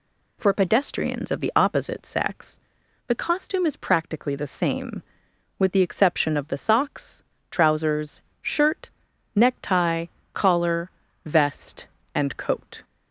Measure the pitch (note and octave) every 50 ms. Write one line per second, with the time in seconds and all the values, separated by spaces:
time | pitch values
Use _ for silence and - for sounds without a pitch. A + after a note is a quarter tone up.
0 | _ _ _ _ _ _ _ _ - G3+ F#3+ - F#3+ F3 A3 C4 C#4+ - - -
1 | D#3 - - - - - - - - - - - F3 G3+ - C#3 - - F#2 -
2 | - - - - - - G3 _ - - - _ _ _ _ _ _ _ _ _
3 | _ _ A#3+ - - - E4+ F#4+ - - - F#4 F4+ D#4 - - - - F#3+ E3
4 | - _ D#3+ - - D3 C#3 C#3+ D3 C#3 - - F3+ D3 - - D#2+ - - E3+
5 | - _ _ _ _ _ _ _ _ _ _ _ F#3+ F#3 - G3 F#3 - - -
6 | G3+ F3+ _ - - E3 D#3 D3 C#3 - D3 - - - A3 A#3+ C#4+ - _ -
7 | - - - - _ _ _ _ _ _ - - E3 D#3 D#3 D3+ D#3+ D#3 D3+ D3+
8 | D3+ D3+ - - _ _ _ _ _ - - - D4 D4+ D#4+ _ - - _ _
9 | _ _ _ _ _ _ _ G3+ A#3 B3+ - _ - - F#3 F3+ F3 E3+ E3 E3
10 | E3+ - _ _ _ _ _ - - F#3+ F3 F3 E3+ E3+ E3+ E3+ E3+ - _ _
11 | _ _ _ _ _ D#3 D3 D#3+ D3 C#3+ - - - - - - - _ _ _
12 | _ _ _ D3+ C#3+ C#3 - - - - - - _ _ - - - _ _ _
13 | _ _